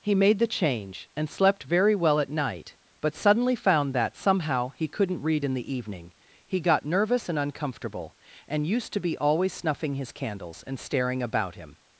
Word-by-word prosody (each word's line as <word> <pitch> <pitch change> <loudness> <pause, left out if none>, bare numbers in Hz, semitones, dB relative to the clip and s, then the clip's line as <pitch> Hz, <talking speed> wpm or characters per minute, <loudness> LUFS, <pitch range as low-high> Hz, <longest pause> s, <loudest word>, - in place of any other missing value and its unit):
He 205 -1 +2
made 200 +2 +5
the 235 - +4
change, 120 - -2
and 155 0 -2
slept 195 +3 +3
very 190 +5 +4
well 160 -7 +3
at 145 - -1
night, 140 - -4 0.3
but 155 0 0
suddenly 230 +9 +4
found 155 - +2
that, 120 -4 0
somehow, 150 -11 +1
he 160 +4 -4
couldn't 185 +2 -1
read 155 -1 0
in 135 - 0
the 130 +1 -4
evening: 95 -8 -8 0.3
he 185 - -1
got 165 -4 +2
nervous 210 +9 +1
and 165 -3 -1
uncomfortable, 145 -1 -5 0.3
and 150 0 -1
used 225 +7 -2
to 205 - 0
be 175 -3 -2
always 160 +6 +2
snuffing 150 -3 -3
his 135 -3 -6
candles 95 -6 -8
and 135 -1 -8
staring 125 -2 -1
about 105 -6 -1
him. 80 -4 -16
150 Hz, 190 wpm, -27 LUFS, 130-190 Hz, 0.3 s, made